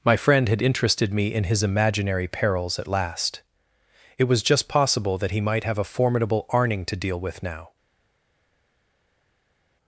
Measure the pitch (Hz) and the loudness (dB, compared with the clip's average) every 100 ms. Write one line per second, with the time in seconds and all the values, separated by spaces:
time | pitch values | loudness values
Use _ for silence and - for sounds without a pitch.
0 | 120 113 - 139 113 107 123 127 117 - | 4 4 6 4 4 2 2 2 0 0
1 | 110 104 104 110 90 107 104 101 110 104 | 0 0 0 -2 0 0 0 2 2 0
2 | 98 95 92 - 110 92 87 - - 95 | -2 -2 -4 -2 0 0 -4 -6 -4 -4
3 | 90 82 - - _ _ _ _ _ _ | -4 -4 -8 -8 _ _ _ _ _ _
4 | _ - 127 120 - 143 - 147 139 120 | _ -2 2 2 4 2 2 0 2 0
5 | 98 95 95 104 104 110 107 104 98 - | -2 -2 -2 -2 0 -2 -2 -4 -4 0
6 | 123 120 110 110 - 123 120 104 87 98 | 2 2 0 0 0 0 0 -2 -4 -4
7 | 95 87 90 - 90 80 82 _ _ _ | -4 -4 -6 -6 -10 -10 -16 _ _ _
8 | _ _ _ _ _ _ _ _ _ _ | _ _ _ _ _ _ _ _ _ _
9 | _ _ _ _ _ _ _ _ | _ _ _ _ _ _ _ _